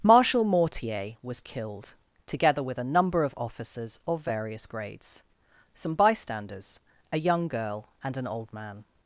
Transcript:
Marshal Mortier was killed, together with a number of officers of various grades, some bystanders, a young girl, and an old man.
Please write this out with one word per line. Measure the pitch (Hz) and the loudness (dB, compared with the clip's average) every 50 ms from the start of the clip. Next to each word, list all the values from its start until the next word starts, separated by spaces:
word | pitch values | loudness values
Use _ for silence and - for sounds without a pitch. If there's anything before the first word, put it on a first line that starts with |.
| - | 8
Marshal | 208 226 247 254 - - 240 220 | 10 8 8 8 6 2 2 2
Mortier | 208 190 175 170 156 - - - 113 107 101 98 107 117 _ | 4 4 4 2 2 0 -4 -4 -4 -4 -4 -6 -8 -10 _
was | - 123 123 - | -8 -4 -4 -4
killed, | - - - 131 110 110 104 101 - - - _ _ _ _ _ _ | -4 -4 -8 -8 -6 -6 -8 -12 -14 -18 -20 _ _ _ _ _ _
together | - - 135 - 156 139 151 135 | -10 -4 4 4 4 4 4 -4
with | 127 127 - | -4 -4 -4
a | 123 | -4
number | 127 147 180 185 185 170 170 151 | 2 4 4 4 4 2 2 0
of | 135 - | 0 0
officers | - 120 117 - - 117 - - 123 113 110 - - _ | -4 -6 -6 -6 -8 -6 -6 -6 -6 -6 -8 -8 -8 _
of | - 170 160 151 | -4 -4 -4 -2
various | 123 110 110 110 110 110 113 - | -4 -4 -4 -4 -6 -6 -6 -6
grades, | - - 113 107 101 104 - - - - - _ _ _ _ _ _ _ _ _ _ _ | -6 -6 -8 -8 -8 -8 -6 -4 -4 -4 -6 _ _ _ _ _ _ _ _ _ _ _
some | - - 160 160 | -4 -4 -2 4
bystanders, | 156 202 214 220 - - - 113 107 104 98 101 95 - - - - _ _ _ _ _ _ | 6 6 6 6 4 -2 -2 -4 -8 -8 -10 -10 -10 -8 -10 -10 -12 _ _ _ _ _ _
a | - 160 | -4 0
young | 156 175 170 170 170 | 2 2 2 2 0
girl, | 160 135 113 113 107 104 107 104 _ _ _ - | -2 -2 -4 -4 -4 -6 -8 -10 _ _ _ -6
and | 135 127 | -6 -4
an | 135 127 | -4 -4
old | 110 113 113 110 - | -4 -4 -6 -8 -10
man. | - 107 107 107 101 104 107 _ _ _ _ | -12 -12 -12 -12 -12 -14 -18 _ _ _ _